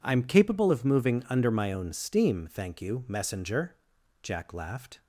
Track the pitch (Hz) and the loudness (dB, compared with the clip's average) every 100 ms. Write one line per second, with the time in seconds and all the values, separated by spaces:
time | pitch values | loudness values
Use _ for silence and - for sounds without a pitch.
0 | - 127 123 196 208 202 202 135 131 139 | 2 0 6 6 6 2 2 2 4 2
1 | 123 123 123 127 123 110 101 95 87 - | 2 -2 0 2 2 2 0 -2 -6 -8
2 | - 208 220 92 80 - 90 85 92 123 | -2 2 2 0 -6 -10 -10 -8 -6 -6
3 | 123 101 - 98 92 117 175 _ _ _ | -4 -6 -4 -6 -4 -4 -4 _ _ _
4 | _ _ - 87 - 87 82 127 - - | _ _ -8 -8 -8 -12 -10 -10 -14 -20